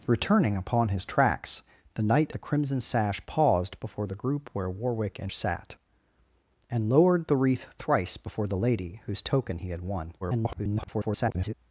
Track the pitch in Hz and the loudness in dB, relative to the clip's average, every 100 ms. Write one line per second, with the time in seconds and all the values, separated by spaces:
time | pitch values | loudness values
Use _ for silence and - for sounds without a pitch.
0 | - 117 - 214 123 98 - 117 117 101 | 2 2 4 4 4 0 0 0 2 0
1 | - - 131 - - - _ _ _ - | 0 2 4 2 -4 -6 _ _ _ -2
2 | 107 127 156 - - 147 143 135 - 120 | 2 2 2 -4 -2 -2 0 -2 0 0
3 | 107 98 - - 147 90 90 - - - | 0 -2 -4 2 4 4 0 -6 -10 -6
4 | 101 101 127 143 143 101 92 92 123 113 | -6 -4 -4 -4 -4 -4 -4 -2 -4 -2
5 | 104 - 95 - 104 85 - - _ _ | -4 -4 -6 -2 -2 -4 -8 -20 _ _
6 | _ _ _ _ _ _ _ 120 107 135 | _ _ _ _ _ _ _ -2 4 6
7 | 180 180 160 139 131 127 - - - 131 | 6 4 2 2 4 2 -4 -10 0 0
8 | 90 - 107 - 104 95 120 110 87 101 | 0 -6 -8 -4 -2 0 2 0 -4 -10
9 | - 98 - 135 - 85 90 85 90 95 | -6 -6 0 -2 0 -6 -6 -6 -4 -6
10 | 80 - 92 117 110 - 107 104 - 110 | -6 -6 -2 -2 -2 -2 -4 -4 -4 -4
11 | 107 104 120 90 107 110 _ | -2 -2 -2 -2 -4 -6 _